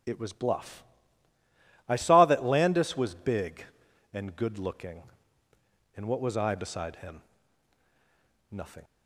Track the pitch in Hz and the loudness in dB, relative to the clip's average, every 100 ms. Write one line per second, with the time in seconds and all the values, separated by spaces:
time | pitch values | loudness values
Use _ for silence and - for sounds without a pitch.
0 | - 110 110 - 123 90 - - - _ | -8 -8 -10 -4 -2 -2 -6 -20 -20 _
1 | _ _ _ _ _ _ _ _ - 120 | _ _ _ _ _ _ _ _ -4 -4
2 | - 170 165 143 123 139 180 175 156 - | 6 8 10 6 2 4 4 2 0 -2
3 | 120 90 - 113 87 - - _ _ _ | -4 -2 -2 -2 -4 -10 -20 _ _ _
4 | _ 101 98 87 113 104 95 - 92 85 | _ -10 -10 -6 -6 -4 -8 -8 -14 -14
5 | - - _ _ _ _ _ _ _ - | -20 -20 _ _ _ _ _ _ _ -12
6 | 104 123 123 110 107 95 95 92 82 - | -6 -4 -2 -2 -2 -2 -6 -8 -10 -10
7 | 87 80 _ _ _ _ _ _ _ _ | -18 -18 _ _ _ _ _ _ _ _
8 | _ _ _ _ _ 101 87 82 - _ | _ _ _ _ _ -12 -12 -16 -20 _